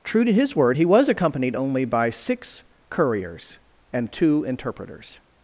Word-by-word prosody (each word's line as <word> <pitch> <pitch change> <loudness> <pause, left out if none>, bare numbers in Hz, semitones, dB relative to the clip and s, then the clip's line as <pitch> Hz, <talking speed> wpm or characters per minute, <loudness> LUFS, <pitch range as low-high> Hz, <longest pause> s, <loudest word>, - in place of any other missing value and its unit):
True 225 0 +2
to 235 -2 +2
his 275 +6 +2
word, 125 +2 +3
he 165 +2 +3
was 220 +10 +6
accompanied 150 - 0
only 130 0 -1
by 115 -1 0
six 250 - -5 0.2
couriers 90 -8 -3 0.3
and 120 -3 -4
two 150 -2 +2
interpreters. 130 -1 -10
135 Hz, 155 wpm, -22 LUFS, -, 0.3 s, was